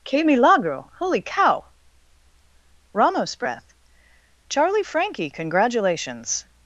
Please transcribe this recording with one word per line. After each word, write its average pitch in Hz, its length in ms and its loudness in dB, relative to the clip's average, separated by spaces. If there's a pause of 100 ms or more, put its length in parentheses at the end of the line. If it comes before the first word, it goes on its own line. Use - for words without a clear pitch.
"Que 285 200 0
milagro! 262 720 2
holy 330 240 -2
cow!" - 440 0 (1300)
Ramos 254 440 0
breath. - 380 -8 (760)
"Charlie 370 340 0
Frankie 311 460 -4
congratulations!" 170 1160 -2 (200)